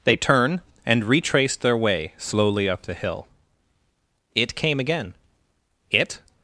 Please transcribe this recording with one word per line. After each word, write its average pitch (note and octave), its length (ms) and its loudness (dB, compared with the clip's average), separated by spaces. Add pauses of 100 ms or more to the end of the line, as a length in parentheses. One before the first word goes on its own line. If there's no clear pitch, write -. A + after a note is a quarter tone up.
They A#2 120 4
turn C3 460 0 (240)
and A#2 200 2
retraced C3+ 560 0
their A#2+ 160 2
way G2 400 -2
slowly G#2 520 0
up F#2 140 -4
the F2+ 120 -8
hill. F2 340 -8 (1040)
'It A2+ 200 0
came D3+ 260 -2
again.' C3 340 -4 (760)
'It? - 300 0 (240)